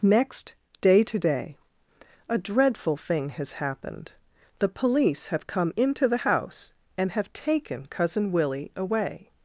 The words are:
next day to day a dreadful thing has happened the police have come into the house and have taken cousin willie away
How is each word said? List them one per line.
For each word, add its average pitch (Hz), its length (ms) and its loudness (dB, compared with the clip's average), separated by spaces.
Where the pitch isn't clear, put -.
next 214 520 2
day 190 220 6
to 214 160 -2
day 143 380 -2
a 226 120 0
dreadful 202 580 0
thing 143 340 -2
has - 240 -8
happened - 600 -8
the 196 100 2
police 247 560 2
have - 200 -4
come 170 300 -2
into 269 320 2
the 240 160 -2
house - 520 -2
and 185 140 0
have 202 200 -4
taken 294 540 -4
cousin 180 480 0
willie 143 420 0
away 190 540 -4